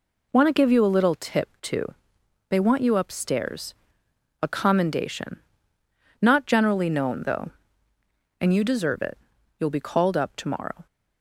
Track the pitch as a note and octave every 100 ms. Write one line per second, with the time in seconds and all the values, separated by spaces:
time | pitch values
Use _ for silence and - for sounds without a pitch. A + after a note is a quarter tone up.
0 | _ _ _ B3 D4+ D4 C4 B3 G#3 F#3+
1 | F#3 D#3 - - - _ - - - -
2 | _ _ _ _ _ F#3+ G3+ C4+ B3 G3+
3 | F3+ - - C3 - - - _ _ _
4 | _ _ _ _ - - G3 G3 F3 D3
5 | - - - - _ _ _ _ _ _
6 | _ _ G#3+ C#4+ - A3+ A3 G3+ F3 D3+
7 | C3+ A#2+ - - - _ _ _ _ _
8 | _ _ _ _ F3+ F#3+ G#3+ B3+ D#3+ A#2
9 | G1+ - _ _ _ _ D#3+ D3 - E3+
10 | F3+ E3+ C3+ - D#3+ G#2+ - - - _
11 | _ _